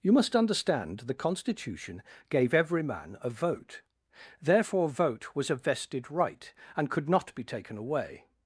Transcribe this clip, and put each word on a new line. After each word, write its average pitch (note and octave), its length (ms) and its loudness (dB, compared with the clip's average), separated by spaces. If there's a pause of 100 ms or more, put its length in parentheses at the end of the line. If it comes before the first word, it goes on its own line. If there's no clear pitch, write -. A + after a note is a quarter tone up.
You F#3+ 100 4
must B3 240 6
understand C#3+ 640 2
the B2 120 -6
constitution - 880 -4 (280)
gave B2+ 240 4
every E3 280 2
man G2 400 -6
a B2+ 80 -4
vote; D3 540 -6 (580)
therefore F3+ 480 4
vote C3+ 460 -2
was C#3+ 160 -2
a D3 40 2
vested C3 540 -4
right, D#3 420 -2 (240)
and D3 140 0
could D3 180 -2
not F3 280 2
be B2+ 80 -8
taken G#2+ 340 -10
away. A2+ 480 -4 (200)